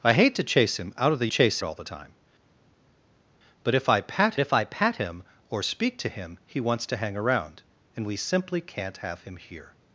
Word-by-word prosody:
I 115 0 +7
hate 245 +8 +7
to - - 0
chase 105 -3 +3
him 95 +1 -9
out 140 +5 +4
of 155 - 0
the 115 -2 0
chase 110 - +3
all - - -5
the - - -13
time; - - -13 1.5
but 120 - +3
if 135 0 +1
I - - +7
pat 210 +4 +1
if 140 - 0
I - - +6
pat 225 +3 0
him 85 -1 -6 0.3
or - - -4
speak 245 +2 -1
to - - -3
him 85 -4 -12
he - - -6
wants 120 -1 -1
to 125 - -3
hang 105 -2 -4
around, 105 -8 -1 0.3
and 110 - -6
we 105 -1 -5
simply 185 - -1
can't 100 - -8
have 85 +1 -8
him 90 0 -15
here. 85 - -18
120 Hz, 215 wpm, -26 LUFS, -, 1.5 s, I